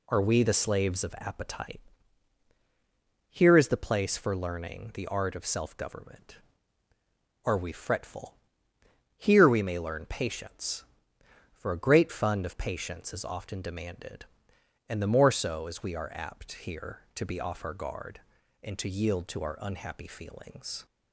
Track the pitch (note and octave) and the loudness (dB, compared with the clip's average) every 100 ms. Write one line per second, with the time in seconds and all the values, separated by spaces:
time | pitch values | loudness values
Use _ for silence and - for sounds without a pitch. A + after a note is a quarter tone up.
0 | - A2 G2 A#2+ A2 G2+ - G2+ F#2+ F2+ | 2 2 6 6 6 2 2 2 2 -2
1 | F2 - - - - - - - - _ | -6 -8 -10 -10 -10 -10 -10 -12 -18 _
2 | _ _ _ _ _ _ _ _ _ _ | _ _ _ _ _ _ _ _ _ _
3 | _ _ _ - F3 E3+ C#3 - - G#2 | _ _ _ 6 10 10 8 0 0 0
4 | G2 - - F#2+ F2+ F2 F2 F#2 G#2+ G#2 | 0 -4 -4 -2 -4 -6 -8 -10 -12 -10
5 | F#2+ G2 F#2+ F2 - - D#2 - - - | -4 -2 -2 -4 -6 -4 -6 -8 -10 -10
6 | - - - - _ _ _ _ _ _ | -16 -20 -20 -20 _ _ _ _ _ _
7 | _ _ _ _ - G#2 F2 - - A#2 | _ _ _ _ 0 0 -2 -8 -2 -2
8 | - - - _ _ _ _ _ _ _ | -2 -14 -14 _ _ _ _ _ _ _
9 | _ _ - G#3 D#3+ A#2 F#2+ F2 E2 D#2 | _ _ 6 10 10 8 2 -2 -4 -6
10 | - - A#2+ - G2+ - - - - _ | -8 -4 -4 -6 -12 -12 -10 -10 -14 _
11 | _ _ _ - _ _ G#2 E2+ C3 D#3 | _ _ _ -20 _ _ -6 -2 6 8
12 | E3 - A2 G#2 F2+ - - F2 - E2+ | 6 0 0 0 -4 -4 -6 -6 -8 -10
13 | - G2+ - F2 - F#2+ F2 F2 F2 F2 | -10 -10 -8 -8 -8 -8 -8 -8 -10 -12
14 | - - - _ _ _ _ _ _ A2 | -14 -16 -20 _ _ _ _ _ _ -2
15 | G2+ A#2+ C#3 - F2 D#2+ E2 E2+ G2+ E2 | 2 6 6 4 -4 -4 -8 -8 -6 -6
16 | D#2 E2 D#2+ - - - - D#2+ - - | -8 -10 -12 -12 -16 -12 -10 -10 -10 -14
17 | _ - F#2 F2+ F2 - E2 F2+ D2+ - | _ -10 -8 -6 -6 -6 -10 -8 -8 -8
18 | - - _ _ _ _ - G2 G2+ F#2+ | -12 -16 _ _ _ _ -10 -6 -6 0
19 | G#2+ F#2 E2+ - D2+ D2+ G2+ G2 - - | 0 0 -2 -6 -6 -6 -8 -6 -10 -12
20 | E2 - E2+ - - - - - - _ | -14 -14 -16 -16 -18 -16 -12 -12 -14 _
21 | _ | _